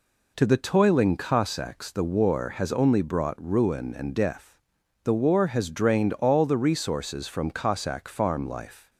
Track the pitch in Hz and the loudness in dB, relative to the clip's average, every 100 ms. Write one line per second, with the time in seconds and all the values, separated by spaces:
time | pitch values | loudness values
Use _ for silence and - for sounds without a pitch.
0 | _ _ _ - 120 127 - 190 208 156 | _ _ _ 0 2 2 2 2 4 4
1 | 101 85 - 123 107 - 62 - - - | 2 0 0 0 0 -6 -10 -12 -10 -4
2 | 85 98 107 71 62 - 90 - 135 113 | -2 2 2 2 -4 -4 -4 2 2 2
3 | 80 85 76 - 82 107 107 69 62 60 | 2 -2 -2 -6 -2 2 2 0 -6 -6
4 | 69 65 98 - - _ _ _ _ _ | -4 -2 -2 -4 -18 _ _ _ _ _
5 | - 113 139 190 180 120 90 78 113 110 | -2 2 2 2 2 -2 -4 0 2 4
6 | 104 - 123 147 151 135 143 160 - 76 | 2 2 2 2 2 2 0 -2 -2 -4
7 | - 71 69 - 80 - 113 98 - 65 | -4 -10 -8 -4 -4 -2 -2 -2 -4 -8
8 | - - 101 76 67 62 57 - _ | -10 -2 -2 -2 -6 -10 -12 -20 _